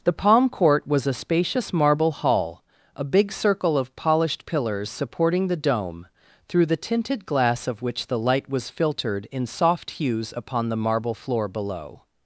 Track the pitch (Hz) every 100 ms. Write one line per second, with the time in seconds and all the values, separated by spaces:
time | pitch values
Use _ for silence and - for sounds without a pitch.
0 | - 170 202 233 262 - 165 147 - 143
1 | 135 127 - 165 180 262 - 170 147 151
2 | 160 151 143 110 85 82 _ _ _ -
3 | 143 185 202 - 214 196 175 147 123 -
4 | 165 160 165 - - 160 117 101 104 -
5 | - - 165 180 190 175 143 117 92 85
6 | 87 _ _ _ _ 175 165 160 - 233
7 | 226 262 - 143 123 120 - 113 123 120
8 | - 120 117 135 135 135 - - 156 143
9 | 120 101 101 131 123 - 170 175 - -
10 | 139 113 110 - - 123 117 113 110 113
11 | 117 110 - 117 104 107 101 90 76 -
12 | _ _